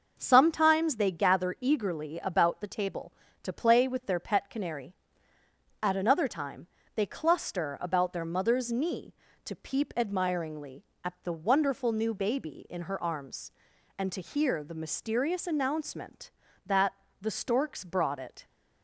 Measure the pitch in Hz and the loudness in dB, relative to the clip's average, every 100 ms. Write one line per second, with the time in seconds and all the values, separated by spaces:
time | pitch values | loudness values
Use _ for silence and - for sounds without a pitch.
0 | _ _ - 254 320 311 311 311 320 226 | _ _ 6 8 8 4 4 4 0 0
1 | 202 170 190 185 180 - 254 285 208 160 | 0 2 2 4 2 -2 0 0 0 -4
2 | 147 160 190 175 175 - 196 - 196 156 | -6 -6 0 4 2 2 -8 -4 -4 -4
3 | 147 _ _ _ - - 233 240 254 247 | -10 _ _ _ -10 0 4 6 4 -2
4 | - 175 - 208 _ 226 180 151 139 _ | -2 -4 0 -2 _ -6 -6 -6 -10 _
5 | _ _ _ _ _ _ _ _ 208 190 | _ _ _ _ _ _ _ _ -2 2
6 | 202 285 294 165 143 120 170 _ _ - | 4 4 2 -4 -8 -8 -16 _ _ -4
7 | 202 - 320 339 - 185 151 139 175 180 | -4 0 2 2 0 -4 -2 -4 0 2
8 | 180 175 165 175 190 247 240 233 330 202 | 2 -2 -2 0 2 0 0 -2 -2 -4
9 | - _ _ _ - - - 269 - - | -8 _ _ _ -12 -12 -4 -2 0 -2
10 | 220 196 185 180 160 151 143 131 _ _ | -2 0 0 0 -2 -6 -10 -12 _ _
11 | 185 _ - 165 160 285 285 247 240 220 | -12 _ -6 -4 2 4 4 2 0 0
12 | 226 202 196 269 165 - - 175 170 190 | 0 0 0 0 -4 -12 -10 -10 -6 -4
13 | 170 156 139 - - _ _ _ _ - | -2 -4 -8 -12 -14 _ _ _ _ -6
14 | 190 185 - 285 302 165 147 160 160 - | -4 -4 -4 0 0 0 -4 -8 -6 -6
15 | 220 226 294 359 - 302 269 311 - - | -2 -2 0 -2 -2 -2 0 -2 -6 -10
16 | 120 - - _ _ _ - 196 196 _ | -12 -14 -20 _ _ _ 0 2 2 _
17 | _ _ 185 - - 240 294 - 180 185 | _ _ -6 -6 0 0 0 -6 -6 -2
18 | 151 139 131 - - _ _ _ | -2 -2 -10 -14 -20 _ _ _